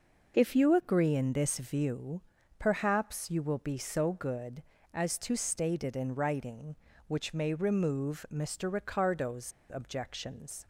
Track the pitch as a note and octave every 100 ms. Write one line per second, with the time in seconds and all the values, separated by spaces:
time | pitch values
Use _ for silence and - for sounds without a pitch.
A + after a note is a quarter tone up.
0 | _ _ _ - A#3+ B3+ C#4+ F4 - F#3
1 | D#3+ C#3+ C3 C3 C#3+ - B2+ C#3+ D3 B2
2 | B2+ F3 - _ _ - G#3+ G3+ G#3 G3+
3 | A3 - - E3 D3 D3 D3 C3+ - D#3+
4 | D#3+ F#3 C#3 B2 B2 B2+ - _ _ E3+
5 | E3+ - - A#3+ - - E3 E3+ C#3 B2+
6 | C3 B2+ D3 C#3+ B2 A2+ D3+ D3+ - -
7 | - D3+ - D#3+ D3+ D#3 G3+ G3+ E3 C#3
8 | C#3 D3+ - D3 D#3 - F#3 G3+ - -
9 | F#3 E3 B2+ B2 A#2+ - - C#3 A#2+ C3+
10 | A#2+ - C3 C#3 D3+ -